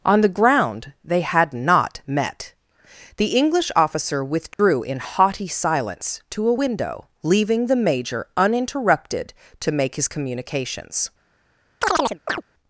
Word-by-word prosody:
On 205 +2 +5
the 205 -4 +3
ground 145 - +3
they 175 +2 +1
had 165 -4 +2
not 140 +9 +2
met. 140 0 -4 0.6
The 210 +3 +1
English 325 +6 +3
officer 155 -3 +1
withdrew 165 +8 +1
in 135 0 -6
haughty 190 - +1
silence - - -2
to 215 +1 -2
a 240 +1 +2
window, 265 -6 -3
leaving 215 +8 +2
the 260 -2 +2
major 125 - -1
uninterrupted 250 - +1 0.3
to 160 - -1
make 135 -2 -1
his 150 - +2
communications. 130 -2 -4
180 Hz, 120 wpm, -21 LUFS, 140-225 Hz, 0.6 s, On